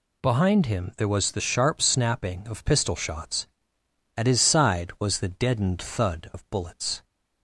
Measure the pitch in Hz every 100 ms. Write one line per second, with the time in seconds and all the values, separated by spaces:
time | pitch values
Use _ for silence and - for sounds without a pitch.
0 | _ _ 131 120 190 208 135 95 92 -
1 | 104 101 - 104 - - 139 - - 131
2 | 117 117 95 90 107 110 - 151 - 85
3 | - 80 - - - _ _ _ _ _
4 | _ - 117 120 - 160 131 87 87 -
5 | 104 - 95 90 123 117 95 87 - -
6 | 107 80 - - _ 101 85 - - -
7 | _ _ _ _